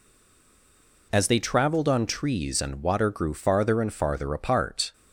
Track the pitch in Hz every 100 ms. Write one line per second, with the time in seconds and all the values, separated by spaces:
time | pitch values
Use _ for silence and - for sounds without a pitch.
0 | _ _ _ _ _ _ _ _ _ _
1 | _ 104 98 120 - 123 147 160 151 127
2 | 113 - 147 113 69 - 71 69 82 101
3 | 107 98 80 76 - 98 107 113 110 -
4 | 76 69 69 73 - 127 69 - - _
5 | _